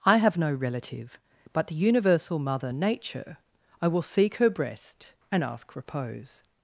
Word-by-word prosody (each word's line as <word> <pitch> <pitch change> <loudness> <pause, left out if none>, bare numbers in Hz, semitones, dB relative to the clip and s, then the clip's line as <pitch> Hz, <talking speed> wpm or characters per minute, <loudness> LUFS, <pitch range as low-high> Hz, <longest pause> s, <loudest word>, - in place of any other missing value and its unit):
I 195 +3 +8
have 215 -4 +5
no 160 -3 +1
relative 125 -3 -6 0.3
but 160 - 0
the 165 - -8
universal 185 -4 +3
mother, 135 -2 -3
Nature: 195 - -3 0.5
I 170 - +3
will 175 +1 +2
seek 200 +4 +2
her 235 -1 +5
breast 205 - -7 0.2
and - - +1
ask - - -9
repose. - - -9
170 Hz, 155 wpm, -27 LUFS, 135-205 Hz, 0.5 s, I